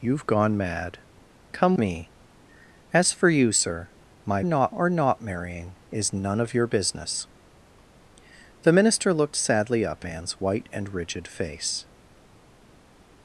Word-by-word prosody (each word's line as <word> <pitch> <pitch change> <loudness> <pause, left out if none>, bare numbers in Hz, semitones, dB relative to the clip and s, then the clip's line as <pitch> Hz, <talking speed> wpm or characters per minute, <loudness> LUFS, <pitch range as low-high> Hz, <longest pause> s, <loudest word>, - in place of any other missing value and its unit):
"You've 130 +6 -2
gone 105 -1 +2
mad. 90 -2 -5 0.5
Come 180 0 +3
me. 85 -6 -3 0.8
As 170 +3 +6
for 180 - +4
you, 135 -8 +4
sir, 85 -4 +1 0.4
my 100 -1 -1
not 165 -3 +1
or 175 0 0
not 155 -8 +1
marrying 90 -3 -10 0.2
is 105 -2 -1
none 100 +2 -2
of 115 0 -2
your 120 -1 +2
business" - - -2 1.3
The 165 - +6
minister 195 +1 +5
looked 150 -3 0
sadly 110 +1 +2
up 95 - -7
man's 85 0 -8
white 95 +4 -3
and 100 -1 -9
rigid 85 -3 -7
face. - - -5
105 Hz, 130 wpm, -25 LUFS, 95-150 Hz, 1.3 s, As